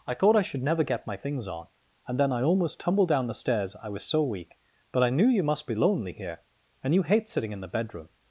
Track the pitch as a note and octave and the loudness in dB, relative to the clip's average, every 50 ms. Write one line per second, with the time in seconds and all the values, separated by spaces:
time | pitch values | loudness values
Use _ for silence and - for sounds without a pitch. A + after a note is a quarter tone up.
0 | _ - B2 - F#3+ G#3 A3+ G#3+ F#3 - - C3+ B2+ C#3+ E3 E3 D3+ - B2 - | _ -6 -2 4 4 6 6 4 2 0 -4 -2 0 0 2 2 2 0 0 -4
1 | - A#2 G2+ F#2+ - C#3+ D3 C3+ G#2+ G2 E2+ E2 E2+ _ _ _ _ _ _ _ | -2 -6 -6 -4 -4 -4 -4 -4 -4 -4 -6 -8 -10 _ _ _ _ _ _ _
2 | _ - B2+ B2+ C#3 C#3 B2+ A#2+ B2 D3+ F#3 G3 F3 D#3 - - - F3 G3 G3 | _ -4 0 0 2 2 2 0 2 2 2 2 0 -2 -4 -4 -2 0 2 2
3 | F#3+ D#3 D3+ C3+ B2+ A#2 G#2 - - - A#2+ G#2+ G2 F#2+ - - - G#2+ G2+ F#2+ | 4 4 2 0 2 -2 -4 -2 0 0 0 0 0 -2 -6 -8 -8 -6 -4 -4
4 | - - - D#3 D3+ C3+ G#2+ F#2 E2+ _ - _ _ _ _ _ _ _ - B2+ | -2 0 0 0 0 0 -2 -6 -8 _ -18 _ _ _ _ _ _ _ 0 0
5 | B2 A#2+ B2+ D3 G#3 C4 B3 G#3 D#3+ D3 D3+ - - - A2+ G#2 C3+ F#3+ G#3 D3 | 2 2 4 4 4 4 4 2 2 0 -2 -2 -2 -4 0 2 2 2 2 0
6 | G2+ F#2 - - G2 F2 E2 - _ _ _ _ _ _ _ _ - C3 D#3+ F#3+ | -4 -6 -8 -8 -8 -8 -8 -10 _ _ _ _ _ _ _ _ -2 2 2 2
7 | - C#3+ G3 A3+ A3 - - C#3+ A2+ G#2 G#2 G2 F#2+ F#2 - A2 A2+ A2 - E2+ | 2 2 0 0 0 -2 -4 -2 -2 -2 -6 -8 -8 -4 -4 -4 -4 -4 -8 -12
8 | D#2 - _ _ _ _ | -14 -14 _ _ _ _